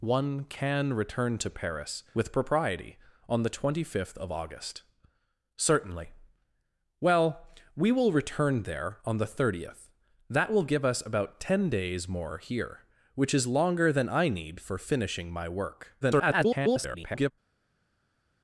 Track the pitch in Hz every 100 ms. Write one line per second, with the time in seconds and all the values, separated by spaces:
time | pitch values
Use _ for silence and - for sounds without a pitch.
0 | 113 127 143 139 139 - 139 143 143 117
1 | 104 - 120 113 104 - 90 78 73 -
2 | - 113 107 135 127 151 147 87 - -
3 | - _ - 117 113 - 139 156 160 98
4 | 90 - 92 80 80 69 - - _ _
5 | _ _ _ _ _ - - 151 95 85
6 | 82 - - _ _ _ _ _ _ _
7 | 170 175 165 151 - - - - 202 254
8 | 240 151 - - 147 127 95 73 85 104
9 | - 113 101 - 127 87 - - - _
10 | _ _ _ 127 185 214 143 147 131 120
11 | - 110 98 - - 190 185 107 90 90
12 | 90 87 82 82 - 120 78 - _ _
13 | _ - 139 143 120 131 180 175 165 139
14 | 120 135 175 90 78 85 - 95 - 139
15 | 98 - 85 85 85 90 92 - - _
16 | 131 139 175 190 220 185 139 254 135 -
17 | - - 139 _ _ _ _ _ _ _
18 | _ _ _ _